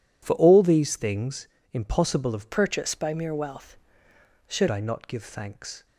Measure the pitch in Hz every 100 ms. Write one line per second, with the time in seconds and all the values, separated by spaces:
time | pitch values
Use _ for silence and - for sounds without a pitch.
0 | _ _ - - 160 190 175 156 147 -
1 | 107 101 123 - - _ _ 127 107 -
2 | 170 156 127 110 - - 196 - - -
3 | 156 160 165 151 147 135 - - _ _
4 | _ _ _ _ _ - 185 101 107 117
5 | - 120 - - 101 - - - _